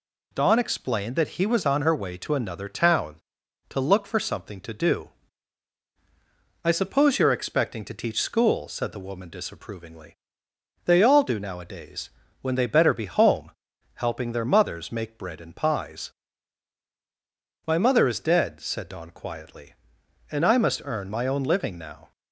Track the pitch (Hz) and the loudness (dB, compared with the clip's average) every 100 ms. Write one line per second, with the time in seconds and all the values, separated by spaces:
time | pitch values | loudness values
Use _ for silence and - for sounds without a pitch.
0 | _ _ _ - 147 226 240 - - 110 | _ _ _ 0 4 4 2 -6 -2 -2
1 | 101 139 151 - 202 226 151 139 147 147 | 0 -2 -2 0 0 2 2 2 2 0
2 | 95 90 - 147 104 87 98 - 175 156 | -2 -6 -2 -2 -2 -4 -8 2 2 2
3 | 78 76 _ _ _ _ _ 147 135 208 | -2 -12 _ _ _ _ _ -2 4 2
4 | - - - 101 - 98 101 104 170 104 | 2 -4 -2 -6 -6 -10 -10 -2 0 0
5 | 73 _ _ _ _ _ _ _ _ _ | -4 _ _ _ _ _ _ _ _ _
6 | _ _ _ _ _ _ 170 170 185 - | _ _ _ _ _ _ 0 0 0 4
7 | 294 - 151 123 - 135 117 117 104 113 | 4 4 2 2 0 -2 -2 -4 -8 -6
8 | 117 - - 226 240 92 76 - 107 104 | -4 -4 -2 2 2 2 -4 -6 -6 -6
9 | 95 95 90 90 - 92 - 95 82 80 | -8 -10 -10 -10 -12 -12 -12 -12 -12 -16
10 | 76 _ _ _ _ _ _ _ - 175 | -20 _ _ _ _ _ _ _ 2 4
11 | 226 294 - 107 98 90 87 92 78 - | 6 6 4 -2 -4 -8 -10 -12 -12 -14
12 | - _ _ _ 131 127 123 151 165 120 | -14 _ _ _ -2 0 2 4 4 2
13 | 104 - 220 92 76 _ _ _ _ - | -2 4 4 4 -4 _ _ _ _ -2
14 | 120 120 120 117 117 202 180 85 - 117 | -2 0 -2 -2 2 2 2 -2 -6 -6
15 | 110 _ 90 78 85 - 156 135 76 80 | -6 _ -10 -8 -14 -2 0 0 -4 -12
16 | - _ _ _ _ _ _ _ _ _ | -16 _ _ _ _ _ _ _ _ _
17 | _ _ _ _ _ _ - 165 226 254 | _ _ _ _ _ _ -2 2 4 4
18 | 135 110 - 170 95 76 - - 95 90 | 2 0 2 2 0 -6 -8 -8 -8 -10
19 | 82 - 95 80 78 80 73 _ _ _ | -12 -10 -10 -10 -12 -18 -18 _ _ _
20 | _ _ _ 151 170 247 165 - - 113 | _ _ _ 0 2 4 2 -2 -6 -6
21 | 95 110 127 139 135 185 117 87 78 73 | -4 -4 -2 -2 0 0 -2 -6 -12 -14
22 | - _ _ | -20 _ _